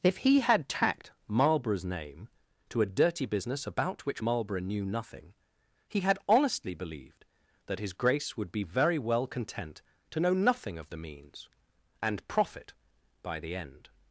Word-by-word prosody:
If 185 +1 +5
he 270 +5 +6
had 230 - +4
tacked - - 0 0.2
Marlborough's 120 - +3
name 85 +2 -7 0.4
to 115 - 0
a 110 - +3
dirty 140 - +2
business 120 +6 -3
about 185 - -2
which 140 -5 -3
Marlborough 110 -4 -1
knew 100 +2 -3
nothing, 115 +4 -7 0.6
he 205 - 0
had 195 +1 +3
honestly 235 - +4
believed 80 -8 -11 0.4
that 95 - -4
His 100 -3 -5
Grace 125 +9 +1
would 100 -5 -5
be 105 - -1
very 130 - +2
well 120 0 +1
content 100 -10 -7 0.3
to 160 - -2
know 180 +1 +4
nothing 190 - +2
of 80 -1 -12
the 80 - -9
means, 75 -3 -13 0.5
and - - -2
profit - - -1 0.5
by 80 - -5
the 80 +3 -7
end. 80 -8 -10
110 Hz, 160 wpm, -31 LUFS, -, 0.6 s, he